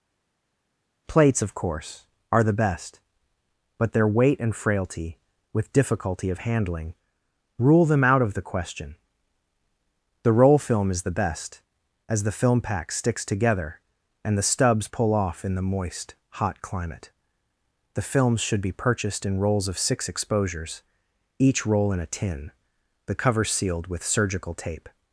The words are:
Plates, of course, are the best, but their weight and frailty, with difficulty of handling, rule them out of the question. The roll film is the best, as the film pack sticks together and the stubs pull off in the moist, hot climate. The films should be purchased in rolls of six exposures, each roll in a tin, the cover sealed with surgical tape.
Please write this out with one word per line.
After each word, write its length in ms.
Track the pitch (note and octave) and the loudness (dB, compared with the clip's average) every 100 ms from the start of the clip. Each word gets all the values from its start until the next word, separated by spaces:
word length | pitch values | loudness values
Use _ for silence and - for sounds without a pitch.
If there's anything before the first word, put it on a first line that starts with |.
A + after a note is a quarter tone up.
| _ _ _ _ _ _ _ _ _ _ - | _ _ _ _ _ _ _ _ _ _ 0
Plates, 340 | E3 C#3+ - | 6 6 4
of 120 | G#2 | -4
course, 520 | - F#2 D#2 - - _ _ _ | -4 -6 -6 -10 -20 _ _ _
are 120 | A2 | 2
the 100 | A2 | 2
best, 460 | G#2 G#2+ E2+ - - _ _ _ _ _ _ _ _ | 2 0 -2 -10 -20 _ _ _ _ _ _ _ _
but 160 | A2+ | 0
their 140 | A2+ G#2+ | 2 2
weight 320 | G#2+ C3 C#3+ | 4 4 2
and 140 | A2+ | -2
frailty, 640 | G#2 A2 G2+ F#2 - E2 - _ _ _ | -2 0 0 -2 -6 -10 -10 _ _ _
with 180 | A2 - | -4 2
difficulty 580 | C3+ C3 G#2+ G2 F#2 F#2+ | 2 2 -2 -4 -4 -4
of 100 | F2+ | -4
handling, 540 | A#2 A#2 F#2 E2 D#2+ - _ _ _ _ _ - | -2 -2 -2 -4 -8 -14 _ _ _ _ _ 0
rule 280 | B2+ E3 D#3 | 6 6 6
them 180 | D3 | 4
out 180 | B2+ C3+ | 4 4
of 120 | A2+ | 2
the 80 | - | -2
question. 540 | - G2 E2+ - D2 D2+ _ _ _ _ _ _ _ _ _ _ _ _ | -6 -6 -6 -10 -14 -14 _ _ _ _ _ _ _ _ _ _ _ _
The 80 | A#2+ | 2
roll 260 | A2 C3 D3 | 6 8 6
film 320 | - A2 G2 | 2 0 2
is 140 | F2+ | -2
the 80 | G2 | -4
best, 500 | F2 F#2 D2+ - - _ _ _ _ - | -2 -2 -4 -12 -18 _ _ _ _ -4
as 140 | A2 | -2
the 80 | G#2 | -2
film 280 | - B2 B2 | 0 2 2
pack 320 | - F#2+ D#2 | 0 -6 -6
sticks 320 | - A#2+ - | -4 -4 -4
together 560 | - G2+ A#2 G2 D#2 - _ _ _ _ | -4 0 2 0 -4 -12 _ _ _ _
and 140 | - G#2 | -2 0
the 100 | - | 0
stubs 400 | - B2+ A2 - | 2 2 2 -2
pull 280 | - A2+ | -2 0
off 300 | G#2+ F#2 - | 2 0 -4
in 120 | G2 F#2 | -6 -4
the 60 | |
moist, 540 | F#2+ G2 F2+ - - - _ | -2 -2 -4 -8 -16 -20 _
hot 320 | - G2+ - | -4 -4 -4
climate. 500 | - F#2 E2+ - - _ _ _ _ _ _ _ _ | -10 -8 -8 -10 -18 _ _ _ _ _ _ _ _
The 80 | - | -8
films 380 | - C#3 B2+ A2+ | -2 2 2 2
should 220 | - G#2+ | 0 -2
be 100 | F#2+ | -2
purchased 540 | - B2+ A#2 G#2 - G2+ | -2 -2 -2 -4 -4 -4
in 120 | F#2+ | 0
rolls 300 | G2+ G#2 G2 | 2 0 -2
of 100 | F2+ | -4
six 300 | - - - | -4 -4 -4
exposures, 760 | - - G#2+ G2 E2+ D#2+ - _ _ _ _ _ _ | -8 -2 0 0 -4 -12 -14 _ _ _ _ _ _
each 280 | C3+ B2 G#2+ | 2 2 0
roll 260 | G#2 G2+ | 2 2
in 80 | F#2 | -2
a 60 | E2 | -4
tin, 460 | - G2+ D2 C#2+ _ _ _ _ _ - | -6 -6 -6 -12 _ _ _ _ _ -8
the 100 | G2+ | 0
cover 280 | C3+ A2 | 0 2
sealed 440 | G#2 - G2 E2+ F2 | -2 -2 -2 -4 -6
with 180 | F2 - | -8 -2
surgical 480 | - G2+ F#2 - | 0 0 -2 -8
tape. 340 | E2 - D#2 - _ _ | -10 -10 -12 -16 _ _